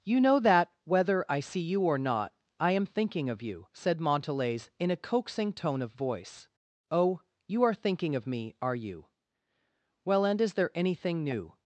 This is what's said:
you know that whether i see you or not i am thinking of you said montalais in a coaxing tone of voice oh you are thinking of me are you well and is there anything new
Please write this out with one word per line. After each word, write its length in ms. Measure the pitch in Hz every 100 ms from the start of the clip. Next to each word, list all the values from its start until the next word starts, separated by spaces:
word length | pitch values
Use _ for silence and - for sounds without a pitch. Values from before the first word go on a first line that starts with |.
you 160 | - 254
know 200 | 262 277
that 320 | 220 175 175 _
whether 420 | - 185 185 190 -
i 100 | 143
see 180 | - 190
you 220 | 165 196
or 160 | 180 139
not 360 | 135 113 104 _ _ _
i 120 | 175
am 140 | 190
thinking 440 | 196 - 220 175 131
of 120 | 110
you 260 | 113 87 -
said 280 | - 185 165
montalais 600 | 156 143 135 139 123 117 - _
in 100 | 175
a 80 | 180
coaxing 560 | - 247 240 - 208
tone 280 | - 165 135
of 100 | 120
voice 580 | 123 135 104 92 - - _ _ _ _
oh 300 | 165 180 185 _ _ -
you 160 | 220
are 120 | 240
thinking 400 | 208 208 185 165
of 120 | 135 113
me 280 | 120 110 -
are 140 | 127
you 320 | 123 107 85 - _ _ _ _ _ _ _ _ _
well 200 | 185 196
and 160 | 202 208
is 140 | 226
there 160 | 185 180
anything 480 | - 180 175 180 170
new 320 | 147 120 80 _ _